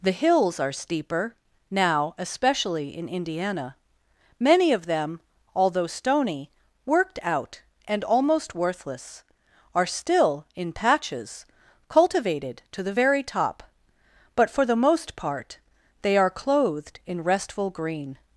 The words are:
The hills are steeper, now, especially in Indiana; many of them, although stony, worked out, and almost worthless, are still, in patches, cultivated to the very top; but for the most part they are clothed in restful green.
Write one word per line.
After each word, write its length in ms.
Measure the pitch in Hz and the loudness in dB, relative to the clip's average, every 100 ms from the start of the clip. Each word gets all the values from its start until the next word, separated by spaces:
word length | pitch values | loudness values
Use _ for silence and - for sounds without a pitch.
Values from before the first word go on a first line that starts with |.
The 80 | 190 | -2
hills 480 | 185 330 339 196 165 | 2 4 4 2 0
are 120 | 135 | -6
steeper, 640 | 139 - 160 - 170 220 _ _ _ _ | -6 -6 -6 -2 -4 -4 _ _ _ _
now, 460 | 196 180 151 151 - | 0 2 2 0 -6
especially 800 | 180 - 254 277 - 165 143 - | -10 0 0 0 -2 -4 -6 -8
in 100 | 175 | -8
Indiana; 720 | 180 165 160 196 185 127 - _ _ _ _ _ _ | -6 -6 -6 -6 -6 -8 -14 _ _ _ _ _ _
many 340 | 254 359 339 | 4 6 6
of 140 | 220 170 | 2 0
them, 340 | 160 151 165 _ _ _ | -2 -2 -8 _ _ _
although 320 | 185 190 180 170 | 0 2 2 -2
stony, 640 | - 254 294 247 143 143 _ _ _ - | -4 0 0 0 -4 -10 _ _ _ 0
worked 340 | 320 370 - | 0 0 -4
out, 380 | 170 151 120 - _ _ - | -2 -2 -4 -16 _ _ -6
and 160 | 208 | -4
almost 520 | - 233 285 311 - | 0 2 2 0 -2
worthless, 680 | 170 175 180 147 127 - - _ _ _ _ _ | -4 -4 -4 -10 -12 -14 -20 _ _ _ _ _
are 120 | 175 180 | -2 -2
still, 600 | - - 359 208 143 - - | -4 0 4 4 0 -10 -8
in 160 | 170 | -8
patches, 720 | - 220 294 - 127 107 - - _ _ _ _ | 0 2 2 0 -10 -10 -16 -20 _ _ _ _
cultivated 720 | 311 339 349 208 151 131 117 _ | 4 6 2 -2 -2 -6 -12 _
to 100 | - | -8
the 120 | 185 | -4
very 320 | 202 262 277 | 0 2 2
top; 400 | 269 196 143 - - _ _ _ _ _ _ - | -2 -2 -2 -2 -20 _ _ _ _ _ _ 2
but 160 | 220 | 2
for 140 | - 254 | 2 0
the 100 | 233 | 4
most 400 | 262 330 - - | 4 2 -2 -8
part 420 | 160 139 - - _ _ _ _ | -6 -6 -10 -20 _ _ _ _
they 120 | 202 196 | 2 4
are 140 | 185 | 2
clothed 680 | - 277 285 240 151 - - - | 0 0 2 2 -2 -10 -18 -10
in 160 | 175 | -4
restful 480 | 165 190 - - 196 | 0 -2 -2 -6 -6
green. 480 | 180 160 156 139 - _ | -4 -6 -6 -10 -14 _